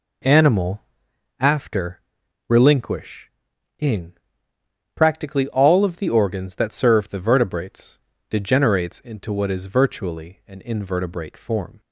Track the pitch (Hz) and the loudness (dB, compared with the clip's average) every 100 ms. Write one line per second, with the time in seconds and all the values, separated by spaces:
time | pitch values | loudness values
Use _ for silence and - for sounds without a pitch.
0 | _ _ 131 151 156 104 87 107 _ _ | _ _ 2 4 6 2 -2 -6 _ _
1 | _ _ _ _ 131 151 - 104 87 - | _ _ _ _ 0 0 -4 -4 -4 -10
2 | _ _ _ _ _ 120 131 143 - 87 | _ _ _ _ _ 4 6 4 -2 -8
3 | - - - _ _ _ _ _ 147 104 | -8 -20 -20 _ _ _ _ _ -2 -2
4 | 85 _ _ _ _ _ _ _ _ - | -6 _ _ _ _ _ _ _ _ 0
5 | 160 151 147 139 135 131 139 185 202 170 | 0 0 -4 -2 -2 2 4 4 0 -4
6 | 190 113 101 95 92 - 110 - 123 110 | 0 2 0 -2 -8 -4 -6 0 2 2
7 | 104 98 101 131 104 90 92 - - _ | 0 -6 0 0 0 -4 -8 -14 -20 _
8 | _ _ _ 107 101 135 135 98 87 - | _ _ _ -6 0 2 2 0 -2 -10
9 | 127 107 - 101 101 92 92 110 135 - | -16 -12 -6 -4 -2 -4 -2 0 0 -2
10 | 92 82 82 - - 95 120 110 98 90 | -8 -8 -12 -18 -20 -18 -6 -6 -4 -4
11 | 90 87 80 - - 110 87 - _ | -4 -8 -10 -14 -6 -6 -6 -14 _